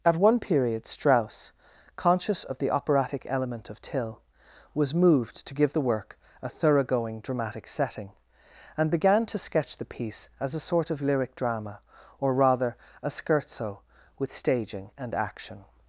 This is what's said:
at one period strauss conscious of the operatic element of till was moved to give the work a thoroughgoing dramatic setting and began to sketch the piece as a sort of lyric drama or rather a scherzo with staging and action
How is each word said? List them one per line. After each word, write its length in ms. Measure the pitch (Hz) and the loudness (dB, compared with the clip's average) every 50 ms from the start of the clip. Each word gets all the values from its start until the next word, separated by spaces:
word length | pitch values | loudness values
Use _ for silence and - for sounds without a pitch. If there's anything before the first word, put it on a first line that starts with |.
| _ | _
at 140 | 170 165 | 2 2
one 220 | 165 190 214 240 233 | 6 4 4 4 4
period 480 | - - 170 139 127 120 113 113 - | 0 0 2 2 2 2 0 -2 -4
strauss 640 | - - - - 151 131 120 110 - - - - - _ _ _ - - - _ - _ | -6 -6 2 4 6 6 6 4 0 -8 -10 -10 -10 _ _ _ -20 -20 -20 _ -20 _
conscious 480 | - - 175 180 185 - - 196 - - | 0 2 2 2 2 0 -2 -2 -4 -4
of 140 | - - | -6 -6
the 140 | - 143 - | -4 -2 -2
operatic 540 | - 139 - - 143 139 131 - - 131 - - | -2 -2 0 2 2 2 0 -2 -6 -10 -6 -4
element 400 | 135 131 131 123 123 113 - - | -4 -4 -4 -4 -8 -10 -12 -14
of 140 | 110 - | -12 -12
till 400 | - - - 135 120 113 110 _ _ _ _ _ - - - - - _ _ | -10 -6 -4 -4 -4 -6 -8 _ _ _ _ _ -20 -20 -20 -20 -20 _ _
was 220 | 151 147 131 143 | -2 0 0 2
moved 500 | 170 180 180 160 131 117 - - - - | 4 6 6 6 6 2 -2 -8 -8 -8
to 80 | - 139 | -8 0
give 220 | 139 147 139 | 2 0 2
the 80 | - 160 | 2 0
work 380 | 135 127 110 107 - _ - _ _ - _ - | 0 0 -2 -2 -4 _ -20 _ _ -20 _ -12
a 80 | - 123 | -12 -12
thoroughgoing 720 | - - - 156 147 143 131 - 131 120 117 113 110 110 | -6 0 2 4 4 4 2 2 0 -2 -2 -4 -8 -8
dramatic 480 | - - 131 123 113 107 - 113 - - | -6 -6 -4 -4 -4 -6 -6 -10 -8 -6
setting 420 | - - 143 131 - - 101 95 - _ _ _ _ _ _ - - - - - - | -2 -2 -2 -4 -4 -12 -12 -12 -16 _ _ _ _ _ _ -20 -20 -20 -20 -12 -4
and 140 | - 156 156 | -2 0 0
began 340 | 160 160 165 190 196 226 233 | 0 2 4 4 4 4 2
to 120 | 214 - 190 | -2 -2 -2
sketch 380 | - - - 160 143 - - | -2 0 0 -2 -2 -2 -6
the 80 | - 127 | -8 -8
piece 440 | _ - - 120 110 - - - - _ _ | _ -8 -8 -8 -4 -2 -4 -4 -4 _ _
as 120 | 131 135 | -6 -4
a 60 | 139 156 | -2 -2
sort 320 | - - 175 170 156 - | -2 0 0 0 0 0
of 100 | 165 139 | -4 -2
lyric 360 | 139 139 143 135 131 - _ | 0 0 0 0 -2 -4 _
drama 420 | - 131 120 117 110 107 104 101 - _ _ - - - - _ _ | -4 -4 -2 -2 -4 -6 -10 -14 -16 _ _ -20 -20 -20 -20 _ _
or 160 | 139 135 127 | -2 0 2
rather 420 | 131 135 131 127 120 127 120 117 _ - - - - | 4 4 4 4 4 0 -4 -4 _ -20 -20 -20 -8
a 60 | - 143 | -2 0
scherzo 760 | 135 - - - 156 147 - - - - 120 104 101 - _ _ _ _ _ _ _ _ | 0 0 2 2 0 0 0 -4 -8 -6 -6 -8 -10 -12 _ _ _ _ _ _ _ _
with 140 | 139 - | -6 -4
staging 580 | - - - 156 135 123 110 - - 95 95 104 _ - | -4 -2 0 0 0 0 -2 -6 -8 -10 -12 -14 _ -10
and 160 | 131 117 - | -8 -6 -4
action 500 | 95 107 98 - - - - 104 101 95 _ _ _ _ | -4 -4 -4 -6 -10 -12 -12 -12 -16 -18 _ _ _ _